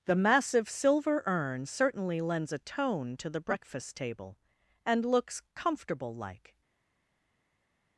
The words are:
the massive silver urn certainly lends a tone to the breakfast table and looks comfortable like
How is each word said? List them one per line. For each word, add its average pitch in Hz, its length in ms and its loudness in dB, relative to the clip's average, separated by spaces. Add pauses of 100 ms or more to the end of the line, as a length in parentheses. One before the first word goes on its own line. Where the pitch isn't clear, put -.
the 175 100 4
massive 226 520 4
silver 294 580 2
urn 139 400 0
certainly 185 560 0
lends 165 320 0
a 143 60 -4
tone 147 580 -4
to 170 120 -8
the 156 120 -4
breakfast - 560 -6
table 110 400 -8 (480)
and 233 180 2
looks 247 380 0 (140)
comfortable 135 600 -2
like 101 400 -10 (1400)